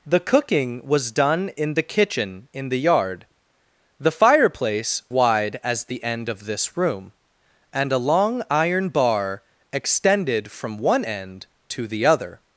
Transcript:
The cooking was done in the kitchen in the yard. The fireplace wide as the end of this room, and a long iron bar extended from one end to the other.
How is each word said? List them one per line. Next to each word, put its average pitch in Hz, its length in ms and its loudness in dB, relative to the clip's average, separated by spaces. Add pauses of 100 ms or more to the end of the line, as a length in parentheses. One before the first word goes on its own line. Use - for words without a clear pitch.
The 170 140 2
cooking 160 640 0
was 135 260 0
done 156 380 0
in 151 240 -4
the 156 100 0
kitchen 117 680 -2
in 135 160 -10
the 127 100 0
yard. 110 460 0 (760)
The 147 120 2
fireplace 175 960 2
wide 113 560 2
as 120 220 -4
the 127 180 -10
end 117 260 -4
of 101 160 -8
this 104 300 -4
room, 113 380 -4 (580)
and 135 200 -2
a 131 60 2
long 190 520 0
iron 175 400 0
bar 107 540 0 (280)
extended 139 800 0
from 110 280 -8
one 196 260 0
end 95 460 -8 (220)
to 117 180 -6
the 107 180 -2
other. 107 380 2 (140)